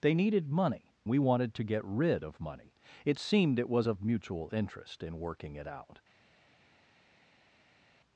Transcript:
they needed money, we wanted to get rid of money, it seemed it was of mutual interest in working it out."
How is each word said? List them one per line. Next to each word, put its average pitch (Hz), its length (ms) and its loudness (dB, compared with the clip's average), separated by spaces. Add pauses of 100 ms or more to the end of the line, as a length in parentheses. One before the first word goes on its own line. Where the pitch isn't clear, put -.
they 151 140 4
needed 190 340 2
money, 156 460 0 (120)
we 123 100 4
wanted 123 360 2
to 120 100 -4
get 107 220 -2
rid 113 360 0
of 78 160 -12
money, 76 380 -10 (300)
it 147 120 0
seemed 165 400 2
it 120 120 0
was 117 180 2
of 104 180 -2
mutual 98 480 -2
interest - 520 -6
in 82 160 -8
working 80 360 -8
it 73 120 -10
out." - 320 -14 (2250)